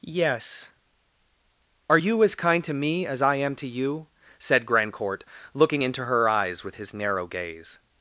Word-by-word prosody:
"Yes. 160 -9 -3 1.2
Are 155 - +8
you 215 +7 +3
as 205 - +5
kind 170 0 +2
to 155 - -4
me 155 +6 -1
as 135 -4 -5
I 140 +1 +4
am 140 0 -2
to 140 - -8
you?" 135 +5 -5 0.3
said 130 -5 +3
Grandcourt, 110 -4 0 0.3
looking 150 -1 +3
into 130 0 -2
her 120 -2 +3
eyes 100 -5 0
with 100 - -11
his 105 -1 -12
narrow 100 -3 -2
gaze. 85 -2 -9
130 Hz, 165 wpm, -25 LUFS, 105-155 Hz, 1.2 s, Are